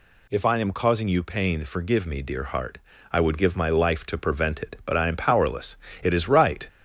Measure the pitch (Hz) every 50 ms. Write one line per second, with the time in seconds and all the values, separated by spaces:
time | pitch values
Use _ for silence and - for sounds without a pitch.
0 | _ _ _ _ _ _ - 104 - 113 117 113 110 98 95 - - 117 117 107
1 | 113 98 90 90 85 - - 107 95 92 85 78 76 - - 92 85 - 120 110
2 | 90 82 71 69 67 67 67 64 67 - - 65 62 58 - - _ _ - -
3 | - - - 85 82 80 76 78 95 90 85 90 82 80 80 80 85 85 85 78
4 | - - - - - 80 73 73 80 80 80 - - - - - - - - 82
5 | 82 85 82 - - - 123 110 82 65 58 57 - - - - - - - -
6 | - 90 87 85 82 - 135 160 156 95 73 - - - _ _